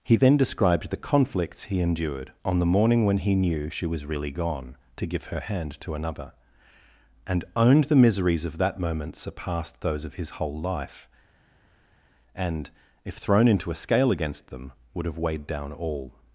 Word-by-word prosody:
He 115 Hz, -, +6 dB
then 135 Hz, +4 st, +7 dB
described 95 Hz, -, +2 dB
the -, -, -4 dB
conflicts 130 Hz, -, 0 dB
he 95 Hz, -3 st, -2 dB
endured 80 Hz, -6 st, -2 dB
on 90 Hz, -1 st, +1 dB
the 90 Hz, -, +2 dB
morning 110 Hz, +6 st, +4 dB
when 100 Hz, -1 st, +3 dB
he 100 Hz, 0 st, +1 dB
knew 85 Hz, -5 st, 0 dB
she 85 Hz, -, -4 dB
was 80 Hz, -3 st, -4 dB
really 75 Hz, -2 st, -4 dB
gone 70 Hz, -6 st, -5 dB, 0.2 s
to -, -, -3 dB
give -, -, -5 dB
her -, -, -6 dB
hand 80 Hz, -8 st, -6 dB
to 80 Hz, -, -6 dB
another, 80 Hz, +1 st, -7 dB, 0.9 s
and 90 Hz, -2 st, -1 dB
owned 130 Hz, +6 st, +7 dB
the 150 Hz, +1 st, +2 dB
miseries 95 Hz, -, +5 dB
of 80 Hz, 0 st, -7 dB
that 95 Hz, 0 st, 0 dB
moment 80 Hz, -3 st, -4 dB
surpassed 85 Hz, -2 st, -6 dB
those 75 Hz, 0 st, -2 dB
of 70 Hz, -, -10 dB
his 85 Hz, -3 st, -6 dB
whole 80 Hz, -2 st, -5 dB
life, 85 Hz, -4 st, -6 dB, 1.3 s
and, 85 Hz, -6 st, -4 dB, 0.3 s
if -, -, -9 dB
thrown 105 Hz, +4 st, +4 dB
into 95 Hz, -6 st, +3 dB
a -, -, -4 dB
scale 130 Hz, +10 st, +4 dB
against 80 Hz, -6 st, -3 dB
them, 65 Hz, +1 st, -13 dB, 0.2 s
would 85 Hz, -, -5 dB
have 85 Hz, -1 st, -5 dB
weighed 80 Hz, -3 st, -3 dB
down 75 Hz, -2 st, -6 dB
all. 75 Hz, -4 st, -6 dB
85 Hz, 180 wpm, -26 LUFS, 75-95 Hz, 1.3 s, then